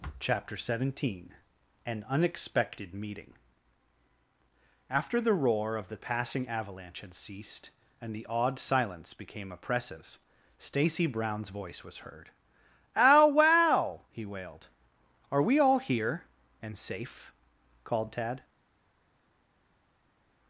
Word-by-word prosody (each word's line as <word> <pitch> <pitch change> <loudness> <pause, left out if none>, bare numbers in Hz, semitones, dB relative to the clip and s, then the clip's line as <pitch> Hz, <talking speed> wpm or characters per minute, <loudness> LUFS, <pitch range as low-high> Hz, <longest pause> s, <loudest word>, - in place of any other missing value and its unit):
CHAPTER - - -2
seventeen 120 - -4 0.5
AN 110 -3 -6
UNEXPECTED 135 - -1
MEETING 105 0 -10 1.5
After 155 - 0
the 225 -2 +3
roar 110 - +1
of 105 -4 -7
the 110 - -9
passing 120 +2 -3
avalanche 100 -6 -8
had 95 -4 -17
ceased, 100 +3 -8 0.3
and 115 -2 -8
the 110 - -10
awed 120 +3 -1
silence 115 - -1
became 100 -3 -12
oppressive, 90 -1 -5 0.4
Stacy 160 +4 0
Brown's 110 -6 -4
voice 100 -3 -10
was - - -13
heard. - - -17 0.7
"Ow 290 +4 +10
wow!" 315 +2 +5
he 115 - -10
wailed. 100 -3 -12 0.6
"Are 140 - +4
we 260 - +4
all 265 -2 +6
here, 120 - -2 0.4
and 110 -2 -10
safe?" - - -7 0.5
called 110 - -3
Tad. 120 +3 -5
115 Hz, 110 wpm, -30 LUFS, 105-140 Hz, 1.5 s, Ow